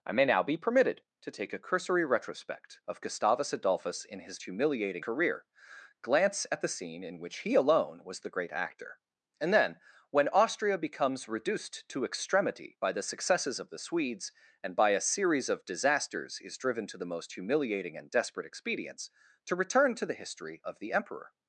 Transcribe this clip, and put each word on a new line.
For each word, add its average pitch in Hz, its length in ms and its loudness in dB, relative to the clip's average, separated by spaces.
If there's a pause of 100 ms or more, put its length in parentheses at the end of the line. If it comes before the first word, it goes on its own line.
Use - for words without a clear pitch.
I - 80 -4
may 131 120 6
now 107 160 6
be 147 160 0
permitted 233 460 2 (180)
to - 80 -8
take 104 240 -6
a 98 60 -6
cursory 180 460 0
retrospect - 840 -2
of - 140 -8
Gustavus 120 520 2
Adolphus 92 500 0
in 95 180 -12
his 87 200 -14
humiliating 101 640 -2
career; 120 480 -2 (560)
glance 175 480 2
at 151 100 -2
the 165 80 -2
scene 87 340 -8
in 87 160 -10
which 85 200 -8
he - 160 -2
alone 123 500 4
was 92 160 -10
the 98 80 -8
great 87 240 -4
actor; - 460 -6 (420)
and 175 140 2
then, 95 240 4 (320)
when 143 160 6
Austria 202 500 2
becomes 135 520 -2
reduced - 580 -4
to 131 160 -2
extremity - 760 0
by 95 100 0
the 98 100 -4
successes - 560 0
of - 120 -10
the - 100 -10
Swedes, 127 540 -4 (280)
and 92 140 -6
by 107 140 6
a 98 100 4
series 160 480 2
of 101 160 0
disasters 98 760 -2
is - 160 -12
driven 117 300 -2
to - 100 -14
the 92 80 -6
most 85 260 -6
humiliating 101 640 -2
and 69 160 -12
desperate 104 360 -2
expedients, - 640 -8 (340)
to 180 100 0
return 233 400 4
to - 100 -4
the 151 140 -4
history 82 460 -10
of - 140 -8
the 104 120 -8
Emperor. - 400 -4 (180)